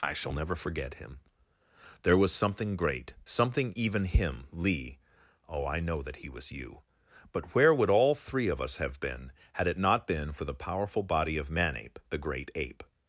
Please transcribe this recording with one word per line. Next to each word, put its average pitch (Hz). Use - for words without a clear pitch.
"I 73
shall 67
never 80
forget 80
him. 65
There 90
was 95
something 101
great, 71
something 123
even 104
him, 76
Lee! 85
Oh, 71
I 78
know 82
that 67
he -
was 60
you 64
but -
where 147
would 110
all 131
three 127
of 69
us 67
have 69
been 65
had 90
it 85
not 95
been 73
for 78
the 69
powerful 101
body 78
of 71
Manape, 78
the 78
great 69
ape? -